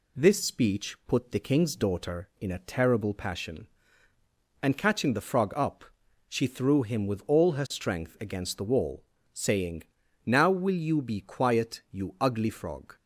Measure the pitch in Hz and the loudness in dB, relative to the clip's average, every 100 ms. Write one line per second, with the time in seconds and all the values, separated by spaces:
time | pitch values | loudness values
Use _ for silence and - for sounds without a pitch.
0 | _ - 165 208 - - 110 98 - - | _ 4 4 6 -4 0 0 0 -6 -14
1 | - 123 - 104 - 135 170 - 104 87 | -2 -2 0 -6 0 2 2 0 -2 -2
2 | - 87 92 _ 101 90 - - 127 117 | -4 -8 -10 _ -6 -6 -6 0 2 2
3 | 104 101 101 90 - 80 113 _ _ _ | 0 -4 -6 -6 -8 -12 -16 _ _ _
4 | _ _ _ _ _ _ 139 135 208 208 | _ _ _ _ _ _ -2 2 0 0
5 | 156 104 - 127 101 147 123 - - _ | 0 -2 0 0 0 0 -4 -4 -20 _
6 | _ _ _ - 135 - 127 147 107 113 | _ _ _ -2 -2 0 2 2 2 -2
7 | 101 98 - 151 180 139 139 - - 87 | -2 -4 2 4 4 2 -6 -4 -4 -4
8 | 71 - 101 95 92 - 101 127 78 67 | -6 -10 -8 -6 -6 -6 0 0 0 -6
9 | _ _ _ - - 101 87 82 - _ | _ _ _ -6 0 0 0 -6 -12 _
10 | _ _ - 127 175 190 190 185 160 156 | _ _ 0 4 4 2 0 -2 0 0
11 | 120 104 - - 127 117 113 - _ 98 | 0 -6 -8 0 2 2 0 -10 _ -8
12 | 92 - 131 113 110 - 87 69 - - | -8 0 0 0 -2 -4 -10 -10 -14 -20